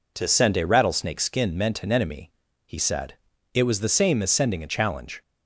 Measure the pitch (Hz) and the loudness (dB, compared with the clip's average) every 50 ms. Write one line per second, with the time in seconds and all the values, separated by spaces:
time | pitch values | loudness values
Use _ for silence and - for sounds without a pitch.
0 | _ _ _ - 92 85 - - 127 110 92 92 85 87 107 127 117 92 80 - | _ _ _ -6 -2 0 4 4 4 4 4 2 2 4 4 4 4 4 0 -2
1 | - 90 78 - - - - 131 123 98 80 87 104 110 107 - - 98 117 127 | -4 -6 -4 -4 -6 -4 -2 -2 -2 -2 0 0 -2 -2 -2 -4 -2 0 0 0
2 | 107 78 73 71 85 _ _ _ _ _ _ _ _ _ - 87 - - 90 71 | 0 -2 -6 -10 -14 _ _ _ _ _ _ _ _ _ -8 -4 -2 -2 -2 -4
3 | 69 - - _ _ _ _ _ _ _ _ 123 123 123 113 95 107 107 - - | -4 -8 -14 _ _ _ _ _ _ _ _ 2 2 2 2 0 0 0 2 2
4 | 196 190 156 113 98 95 - - 139 120 98 82 78 71 - - 110 104 78 65 | 2 2 2 2 0 0 0 2 2 0 0 -4 -6 -6 -2 -2 -2 -2 -2 -6
5 | 60 - - - _ _ _ _ _ | -10 -14 -16 -18 _ _ _ _ _